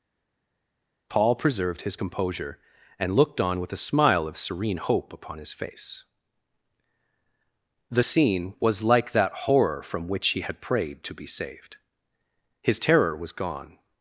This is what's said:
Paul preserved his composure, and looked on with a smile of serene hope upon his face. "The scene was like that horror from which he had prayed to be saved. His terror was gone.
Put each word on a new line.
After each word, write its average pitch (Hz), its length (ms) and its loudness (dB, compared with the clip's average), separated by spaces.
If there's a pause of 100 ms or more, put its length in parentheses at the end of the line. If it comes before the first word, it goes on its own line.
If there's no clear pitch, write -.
(1080)
Paul 113 260 4
preserved 92 480 -2
his 98 140 -6
composure, 90 640 -4 (400)
and 95 160 -2
looked 131 260 4
on 90 200 0
with 90 120 -6
a 92 40 -6
smile 113 500 2
of 78 100 -8
serene 95 400 -4
hope - 360 -2
upon - 260 -12
his 76 140 -12
face. - 520 -12 (1800)
"The 120 140 4
scene 98 580 2
was 107 240 2
like 117 280 4
that 98 200 2
horror 90 500 2
from 85 260 -6
which 95 220 -2
he 92 120 -2
had - 200 -8
prayed 78 420 -4
to - 100 -8
be 76 120 -12
saved. - 520 -10 (840)
His 113 160 2
terror 107 380 4
was 82 160 -8
gone. 76 480 -8 (220)